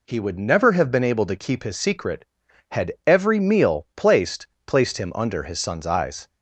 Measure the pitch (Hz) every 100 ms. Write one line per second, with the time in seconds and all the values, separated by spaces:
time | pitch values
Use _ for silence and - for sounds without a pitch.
0 | _ 117 101 90 104 180 247 175 151 127
1 | 123 113 98 95 - 123 110 92 196 196
2 | 98 76 _ _ _ _ _ 117 87 -
3 | - 185 202 220 190 214 117 76 - -
4 | 208 156 87 - - _ - 139 127 -
5 | 92 - 117 90 73 85 - 82 82 87
6 | 71 - - _